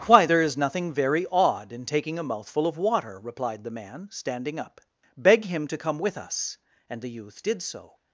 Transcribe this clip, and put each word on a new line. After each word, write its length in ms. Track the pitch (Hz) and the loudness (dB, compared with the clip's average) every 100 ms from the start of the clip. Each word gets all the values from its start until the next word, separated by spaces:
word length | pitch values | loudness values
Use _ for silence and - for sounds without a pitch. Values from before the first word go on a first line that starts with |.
| - | 10
'Why, 180 | 226 | 8
there 180 | 160 165 | 8 4
is 140 | 160 135 | 4 2
nothing 380 | 143 185 175 | -2 0 -4
very 320 | 143 135 156 185 | 0 2 0 0
odd 440 | 185 175 101 104 | 4 4 2 -8
in 100 | 120 | -10
taking 340 | 123 151 156 165 | -2 -2 -2 -6
a 60 | |
mouthful 420 | 151 107 107 151 165 | -6 -6 -4 -2 -2
of 120 | 156 | 0
water!' 420 | 202 226 117 95 | 0 0 -2 -12
replied 440 | 113 117 123 110 | -12 -6 -6 -6
the 60 | 110 | -10
man, 380 | 113 101 131 196 | -10 -12 -14 -14
standing 480 | - - 123 127 151 | -8 -6 -4 -6 -6
up. 220 | - - _ _ _ - | -10 -16 _ _ _ 2
'Beg 260 | 127 220 | 6 6
him 240 | 214 170 151 | 4 -4 -4
to 80 | 156 | -4
come 240 | 165 151 | -4 -2
with 160 | 202 143 | -4 -4
us.' 400 | 98 117 - - _ _ _ | -10 -8 -8 -12 _ _ _
And 140 | 117 | -10
the 80 | 123 | -8
youth 320 | 117 104 - | -10 -14 -6
did 200 | 202 214 | -4 -4
so. 340 | - 107 92 _ _ | -6 -12 -16 _ _